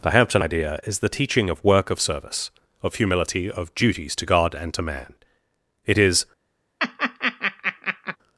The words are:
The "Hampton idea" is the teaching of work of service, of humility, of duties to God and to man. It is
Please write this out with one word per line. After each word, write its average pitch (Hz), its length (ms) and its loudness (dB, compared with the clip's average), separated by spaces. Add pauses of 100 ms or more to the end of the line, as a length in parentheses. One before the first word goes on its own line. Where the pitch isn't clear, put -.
The 82 100 -2
"Hampton 107 300 4
idea" 78 460 -2
is 101 160 -6
the 110 80 -2
teaching 120 420 0
of 80 140 -6
work 98 260 6
of 98 100 -2
service, - 520 -6 (320)
of 90 120 -6
humility, 90 540 0
of 87 240 -10
duties 87 420 0
to 87 100 -6
God 85 280 4
and 80 200 -8
to - 80 -4
man. 71 320 -8 (720)
It 101 120 2
is 92 280 4 (2000)